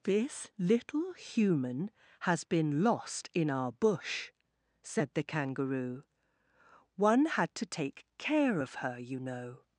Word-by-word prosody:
"This 215 +9 0
little 245 - +1
Human 175 - 0 0.3
has 170 -4 +2
been 155 -2 +2
lost 230 -2 +1
in 160 -4 +3
our 130 -2 -1
Bush," 350 - 0 0.5
said - - -1
the 160 - +1
Kangaroo; 135 -3 -3 1.0
"one 220 +8 +7
had 170 -3 +2
to 230 - -5
take 140 -4 -5
care 275 - +3
of 135 -1 -4
her, 125 -2 -4
you 130 +2 -7
know." 125 -1 -9
160 Hz, 130 wpm, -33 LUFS, 130-220 Hz, 1.0 s, one